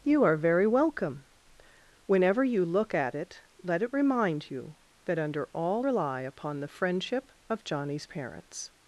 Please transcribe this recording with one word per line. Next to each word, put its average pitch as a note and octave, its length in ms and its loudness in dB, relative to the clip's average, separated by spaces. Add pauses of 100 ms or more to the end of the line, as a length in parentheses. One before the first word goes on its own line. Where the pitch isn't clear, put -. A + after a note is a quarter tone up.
"You D4 200 6
are D#3+ 120 6
very E3 300 4
welcome. A3 600 0 (800)
Whenever F#3+ 360 4
you A#3 220 2
look F#3+ 300 0
at C3 180 0
it, - 300 -10 (200)
let F3 200 0
it B3 100 -4
remind B3 560 0
you C#3+ 260 -10 (300)
that E3+ 140 -2
under D3+ 340 -4
all F3+ 300 -2
rely E3 380 0
upon C#3+ 400 -8
the C#3+ 80 -8
friendship F#3 640 -2 (160)
of A3 160 -6
Johnny's C#3+ 420 -4
parents." - 680 -12 (160)